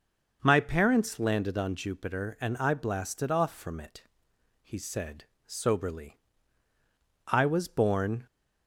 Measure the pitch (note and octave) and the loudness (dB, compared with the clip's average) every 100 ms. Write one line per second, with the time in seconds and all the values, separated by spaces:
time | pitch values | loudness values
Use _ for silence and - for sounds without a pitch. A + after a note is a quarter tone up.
0 | _ _ _ _ C#3 C#3+ C#3+ D#3+ G#3+ B3+ | _ _ _ _ 4 4 4 2 4 4
1 | G#3+ - A2 G#2+ G2 G2 F#2+ F#2 G2+ F#2 | 2 0 2 2 0 -2 -2 -4 -6 -6
2 | F#2+ F#2 G2+ - A#2 A#2+ C3+ D3 A#2 F#2+ | -6 -4 -6 -4 -4 0 0 0 -2 -4
3 | G2 - C#3 E3 D#3+ - - D#2+ D2+ - | -4 -6 -2 0 0 -2 -10 -10 -12 -20
4 | _ _ _ _ _ _ _ G2+ - - | _ _ _ _ _ _ _ -10 -6 -6
5 | D#2+ D2+ - _ _ - A#2+ G#2 F2+ D#2+ | -6 -10 -20 _ _ -4 0 0 -2 -6
6 | D2 _ _ _ _ _ _ _ _ _ | -14 _ _ _ _ _ _ _ _ _
7 | _ _ - A#2+ C#3+ E3+ F3 - G#2+ G2 | _ _ 0 2 4 2 -2 2 4 4
8 | G2 A#2 - _ _ _ | 0 -2 -8 _ _ _